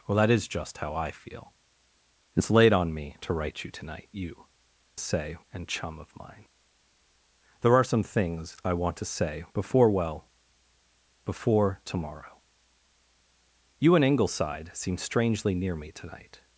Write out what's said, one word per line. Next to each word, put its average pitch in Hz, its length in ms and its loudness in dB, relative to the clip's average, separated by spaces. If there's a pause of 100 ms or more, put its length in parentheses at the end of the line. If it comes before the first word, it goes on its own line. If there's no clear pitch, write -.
Well, 101 80 0
that 107 140 4
is 117 180 2
just - 300 -8
how 76 180 -6
I 78 160 -4
feel. - 420 -18 (800)
It's - 160 0
'laid 113 220 8
on 87 200 0
me' 73 280 -10
to - 120 -6
write 78 300 -4
you 92 80 -12
tonight - 400 -14
you, 90 360 -10 (500)
say 78 400 -6 (160)
and 90 160 -10
chum 78 300 -8
of - 180 -20
mine. - 300 -20 (1120)
There 120 140 8
are 131 80 6
some 117 220 2
things 82 600 -2
I 92 100 0
want 87 240 -2
to 101 80 -8
say 78 480 -4
before 117 360 4
well, 82 400 -2 (960)
before 104 600 0
tomorrow. 76 560 -10 (1400)
"You 151 160 6
and 139 80 6
Ingleside 85 720 0
seem 90 220 -4
strangely 110 560 0
near 90 220 -2
me 78 160 -12
tonight. - 520 -16 (140)